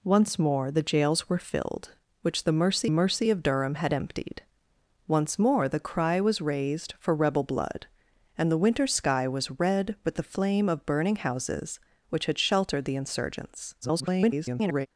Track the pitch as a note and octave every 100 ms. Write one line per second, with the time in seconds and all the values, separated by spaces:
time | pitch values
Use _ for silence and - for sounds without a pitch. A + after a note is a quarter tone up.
0 | F#3 G#3 G#3 - D3+ C#3 C3 D#3 D3+ D3+
1 | D3 E3 - F3+ - - G1+ G1+ - _
2 | _ _ E3+ - - D#3+ F3+ - D3+ D#3
3 | F#3 - A3+ G3+ D3+ C3+ C3+ D3+ D#3+ C#3
4 | - - - - _ _ _ _ _ _
5 | - D#3 D3+ - A3+ C#4 C3+ D#3 - -
6 | E3 F3+ G#3 G#3+ D3+ C#3+ C#3 D#3 - -
7 | - D#3 D3+ D3 C#3 C3+ D2 - - _
8 | _ _ _ - E3 D#3+ G#3 A#3+ C4+ -
9 | D3 C3 C3 C3+ - C3 F3+ G3 G3 G#3
10 | E3 - - - G3 G3+ G3+ D#3+ - D3
11 | F3 G#3+ C#3+ B2 - - D#3+ - _ _
12 | _ D#3+ - D3+ - G3 F#3+ C#3+ C#3 C3+
13 | C#3 - - - - - - - - E3
14 | E3+ F#3 A3 C#3 D#3+ B2 G#3 C#3+ C3+